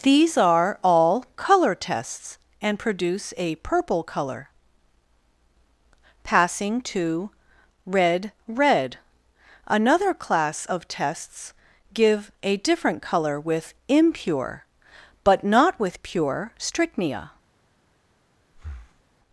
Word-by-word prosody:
These 300 Hz, +4 st, +5 dB
are 175 Hz, +3 st, +4 dB
all 175 Hz, +6 st, +4 dB
colour 385 Hz, -4 st, +4 dB
tests, -, -, -7 dB, 0.2 s
and 210 Hz, -1 st, -1 dB
produce 190 Hz, -3 st, -3 dB
a 170 Hz, -3 st, -4 dB
purple 225 Hz, -, -2 dB
colour, 150 Hz, -5 st, -7 dB, 1.7 s
passing 200 Hz, +7 st, +2 dB
to 175 Hz, -2 st, -4 dB, 0.5 s
red 185 Hz, +1 st, +1 dB, 0.2 s
red. 230 Hz, -, +2 dB, 0.7 s
Another 320 Hz, -, +3 dB
class 155 Hz, -, -2 dB
of 180 Hz, -2 st, -5 dB
tests -, -, -7 dB, 0.4 s
give 215 Hz, -1 st, +2 dB
a 200 Hz, +1 st, 0 dB
different 335 Hz, -, 0 dB
colour 150 Hz, -5 st, -2 dB
with 160 Hz, +1 st, -4 dB
impure, 320 Hz, +4 st, +1 dB, 0.6 s
but 195 Hz, -2 st, +5 dB
not 250 Hz, -, +4 dB
with 185 Hz, -4 st, -4 dB
pure, 170 Hz, +6 st, -3 dB
strychnia. 245 Hz, -, -3 dB
200 Hz, 90 wpm, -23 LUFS, 170-255 Hz, 1.7 s, These